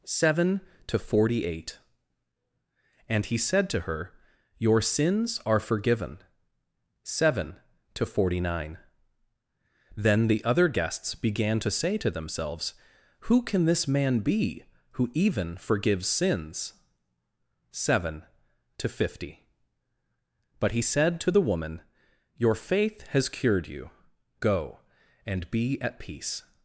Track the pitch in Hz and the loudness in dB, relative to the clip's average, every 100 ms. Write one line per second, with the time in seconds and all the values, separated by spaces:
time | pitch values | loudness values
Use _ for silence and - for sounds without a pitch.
0 | - - 160 156 175 196 - _ - - | -6 0 2 4 2 0 -4 _ -4 -4
1 | - 107 113 117 87 82 - - _ _ | 2 2 4 2 -2 -6 -10 -16 _ _
2 | _ _ _ _ _ _ _ _ _ _ | _ _ _ _ _ _ _ _ _ _
3 | - 110 - 117 - 190 190 98 85 80 | -2 -2 0 -2 2 2 2 -2 -2 -6
4 | 90 - _ _ _ _ 113 110 - - | -6 -14 _ _ _ _ 4 4 4 2
5 | 156 202 226 - 113 110 - 110 117 113 | 2 2 -2 -4 0 0 2 0 2 0
6 | 76 69 - _ _ _ _ _ _ _ | -2 -12 -20 _ _ _ _ _ _ _
7 | - - 160 113 76 - _ _ _ - | -12 2 2 2 -6 -10 _ _ _ -4
8 | 110 - 92 90 90 85 78 78 _ _ | -2 2 2 2 0 -2 -6 -12 _ _
9 | _ _ _ _ _ _ _ _ _ - | _ _ _ _ _ _ _ _ _ 0
10 | 107 104 113 107 117 131 175 110 80 - | 4 4 4 2 2 2 2 2 -2 -6
11 | - - 113 104 107 110 104 - 170 208 | -10 -4 -2 0 0 0 -2 -2 -2 0
12 | 117 82 80 - 78 82 - - _ _ | -2 -4 -8 -6 -6 -6 -8 -10 _ _
13 | _ _ - 247 240 190 165 170 - 139 | _ _ 2 2 2 2 2 2 0 0
14 | 135 123 107 214 113 69 - _ _ - | 2 2 0 0 -2 -4 -16 _ _ -2
15 | 120 151 202 120 85 87 - 104 104 95 | 0 2 0 0 -4 -8 -2 0 2 0
16 | 95 - 185 110 78 - - _ _ _ | 0 0 0 0 -4 -10 -12 _ _ _
17 | _ _ _ _ _ _ _ - - 117 | _ _ _ _ _ _ _ -6 0 0
18 | 85 78 - _ _ _ _ - 113 - | 0 -8 -16 _ _ _ _ -6 -6 -2
19 | 95 - 76 - _ _ _ _ _ _ | -4 -2 -12 -12 _ _ _ _ _ _
20 | _ _ _ _ _ _ 104 117 - 143 | _ _ _ _ _ _ -2 0 -2 0
21 | 160 170 - 196 147 85 80 80 _ _ | 0 0 0 2 2 -2 -4 -10 _ _
22 | _ _ _ _ 113 110 - 185 214 214 | _ _ _ _ 0 0 -2 0 0 -4
23 | - 139 131 - 127 95 76 69 64 _ | -2 0 0 -2 2 2 -2 -12 -14 _
24 | _ _ _ _ 110 92 71 - _ _ | _ _ _ _ 0 0 -2 -12 _ _
25 | _ _ - 92 85 113 120 139 - - | _ _ -6 -6 -2 -2 -2 -2 -6 -8
26 | - - - - _ _ | -14 -10 -10 -10 _ _